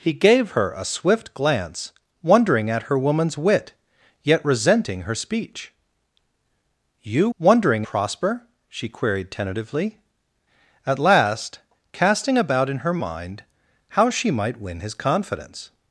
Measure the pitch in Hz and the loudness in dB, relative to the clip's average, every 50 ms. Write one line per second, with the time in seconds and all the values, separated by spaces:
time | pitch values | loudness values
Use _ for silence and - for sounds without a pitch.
0 | - 170 151 - - 202 233 262 240 185 - 117 101 87 - 90 95 - - - | -2 -2 0 4 6 6 6 6 2 0 0 -2 -2 -2 -4 -8 -8 -8 -8 -2
1 | - 170 214 220 - - _ - 135 151 147 107 90 82 90 - - - _ _ | 0 0 0 0 -2 -16 _ -2 0 0 0 0 -4 -6 -10 -14 -14 -14 _ _
2 | _ _ _ _ - 160 190 233 233 196 139 110 107 110 113 117 - - 143 135 | _ _ _ _ 4 4 6 6 6 4 2 0 0 -2 -4 -4 -2 -2 -2 0
3 | 131 143 147 160 165 165 - 147 151 196 208 - - - _ _ _ _ _ _ | 0 0 0 0 -2 -2 -4 -2 0 0 0 0 -2 -8 _ _ _ _ _ _
4 | _ _ _ _ _ 143 156 160 - 147 135 113 107 156 208 233 - - 95 92 | _ _ _ _ _ 2 2 2 4 0 0 2 4 2 2 2 2 -4 -6 -8
5 | 87 98 113 - - _ 220 233 190 - _ - - - _ _ _ _ _ _ | -6 -6 -6 -6 -6 _ -4 -6 -6 -8 _ -18 -18 -18 _ _ _ _ _ _
6 | _ _ _ _ _ _ _ _ _ _ _ _ _ _ _ _ _ _ _ _ | _ _ _ _ _ _ _ _ _ _ _ _ _ _ _ _ _ _ _ _
7 | _ 107 104 139 196 233 240 _ 160 180 226 240 202 156 113 107 110 - - 104 | _ -4 0 0 0 0 -2 _ 4 6 6 6 4 2 0 0 -2 -4 -2 -2
8 | 101 104 - _ - 196 233 240 _ _ _ _ _ _ - - - 113 - - | -2 -2 -4 _ -2 -2 -2 -4 _ _ _ _ _ _ -12 -10 -10 -10 -8 -4
9 | - 113 98 98 92 90 - - 104 95 95 110 107 - - 147 190 - - _ | -2 -2 -2 -2 -4 -6 -6 -6 -6 -4 -4 -6 -8 -6 -4 -4 -4 -4 -8 _
10 | _ _ _ _ _ _ _ _ _ _ _ _ _ _ _ _ _ 131 135 123 | _ _ _ _ _ _ _ _ _ _ _ _ _ _ _ _ _ -4 -2 0
11 | 143 180 202 160 113 104 107 - - - - - _ _ _ _ _ _ - - | 4 4 6 6 4 2 -2 -4 -8 -14 -16 -18 _ _ _ _ _ _ -4 0
12 | 175 196 214 - - 277 262 247 208 135 131 131 135 135 139 131 - 170 175 170 | 2 2 2 0 0 0 0 0 2 2 0 0 0 0 -4 -4 -4 -4 -4 -2
13 | 113 85 82 80 87 90 98 113 - _ _ _ _ _ _ _ _ _ - 196 | -4 -6 -6 -8 -10 -10 -12 -14 -16 _ _ _ _ _ _ _ _ _ 2 2
14 | 220 247 233 - - 226 143 110 101 117 80 90 101 90 87 85 98 107 - - | 2 2 0 -2 -2 -2 0 0 -2 -4 -6 -8 -10 -10 -10 -8 -10 -10 -10 -4
15 | - 135 151 202 202 - - 78 - - - - - - _ _ _ _ | -2 -2 0 0 -2 -4 -8 -8 -8 -16 -18 -20 -20 -20 _ _ _ _